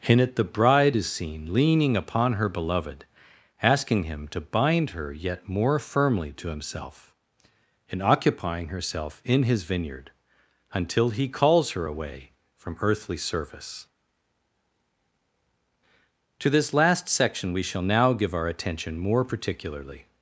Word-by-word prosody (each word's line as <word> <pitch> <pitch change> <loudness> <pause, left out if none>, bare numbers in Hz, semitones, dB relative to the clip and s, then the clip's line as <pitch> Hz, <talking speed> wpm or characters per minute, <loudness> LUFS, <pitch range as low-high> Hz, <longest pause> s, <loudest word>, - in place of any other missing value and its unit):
In 120 -1 +6
it 125 0 +2
the 115 - +2
bride 130 +5 +5
is 100 -7 -1
seen 80 0 -7
leaning 145 0 +4
upon 115 +5 0
her 105 0 0
Beloved, 85 -5 -5 0.6
asking 135 -8 +3
Him 75 -2 -9
to 90 - -7
bind 150 - +1
her 75 -4 -8
yet 90 +5 -7
more 110 +10 +1
firmly 120 - 0
to 85 - -11
Himself, 75 -3 -10 0.8
and - - -5
occupying 85 -1 +1
herself 80 -4 -6
in 130 +2 +3
His 115 -6 +1
vineyard, 80 -7 -6 0.6
until 100 +6 0
He 135 +5 -2
calls 145 +2 +4
her 85 -3 -4
away 75 -3 -9 0.2
from 85 - -11
earthly 105 -3 -1
service. - - -7 2.5
To 140 - +1
this 150 0 +2
last 170 +5 +4
section 95 -2 +1
we 95 +1 -2
shall 95 0 -4
now 115 +7 +4
give 105 -6 -2
our 85 -1 -2
attention 80 -1 -6
more 110 +8 +1
particularly. 75 - -8
100 Hz, 135 wpm, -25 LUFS, 80-125 Hz, 2.5 s, In